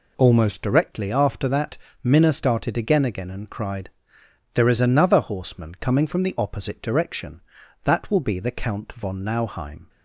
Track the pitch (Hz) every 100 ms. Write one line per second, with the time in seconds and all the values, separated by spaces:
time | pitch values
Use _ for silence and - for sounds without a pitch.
0 | _ - 127 117 110 - 107 127 - -
1 | 101 123 143 - 131 139 - - - _
2 | 120 151 160 135 135 113 - 113 113 151
3 | 135 95 92 95 107 - 101 98 95 _
4 | _ _ _ _ _ - 120 113 123 131
5 | 180 190 - 98 - - 80 87 127 131
6 | 151 180 185 - 104 101 104 - - 123
7 | 170 - 82 78 _ - - _ - 170
8 | - 202 123 92 110 - 123 101 107 -
9 | 101 95 98 117 113 - 73 80 87 _